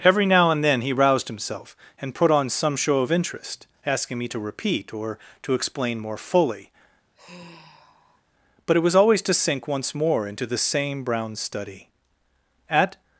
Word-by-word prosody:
Every 200 +3 +6
now 180 -3 +6
and 155 -2 +1
then 145 -5 +3
he 135 +3 -2
roused 135 -1 +3
himself 110 -3 -8 0.3
and 135 -2 -8
put 170 -2 +3
on 145 -4 +3
some 150 +3 +1
show 140 0 +1
of 130 - -3
interest, 175 +1 -3 0.2
asking 135 -2 -2
me 120 0 -5
to 120 - -6
repeat 110 - -5
or 110 0 -7 0.2
to 135 - -2
explain 125 -2 -2
more 110 0 -8
fully, 160 - 0 2.0
but 165 - +2
it 170 - +3
was 175 +1 +2
always 205 +1 +6
to 185 - +1
sink 145 -6 +1
once 140 -1 -2
more 150 -8 -1
into 105 +5 -6
the 120 +1 -5
same 140 +1 0
brown 115 -3 -4
study. 100 -2 -7 0.8
At - - +2
135 Hz, 170 wpm, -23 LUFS, 115-160 Hz, 2.0 s, Every